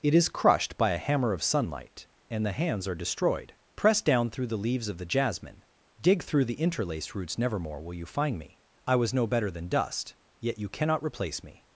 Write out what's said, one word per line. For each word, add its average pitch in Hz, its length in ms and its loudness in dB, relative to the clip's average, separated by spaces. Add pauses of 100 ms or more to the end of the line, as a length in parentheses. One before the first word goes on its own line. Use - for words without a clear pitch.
It 147 120 4
is 170 140 6
crushed - 480 4
by 107 140 4
a 85 120 0
hammer 135 280 2
of 90 120 -2
sunlight, 78 640 -2 (200)
And 110 160 -2
the 104 100 0
hands 113 340 -2
are 92 80 -2
destroyed... 85 580 -2 (220)
Press 208 260 4
down 120 300 2
through 127 160 -4
the 113 100 -2
leaves 113 320 -2
of 92 80 -6
the 90 80 -8
jasmine, 92 580 -2 (360)
Dig 175 240 4
through 139 220 4
the 113 140 -4
interlaced 101 540 -2
roots 92 240 -4
nevermore 90 440 -2
will 85 120 -8
you 85 140 -8
find 143 320 -2
me; - 220 -14 (260)
I 131 80 4
was 120 180 2
no 127 140 2
better 110 240 0
than 85 180 -8
dust, - 460 -2 (240)
yet 117 180 -4
you 104 120 -6
cannot 156 340 0
replace 98 400 -6
me... - 320 -20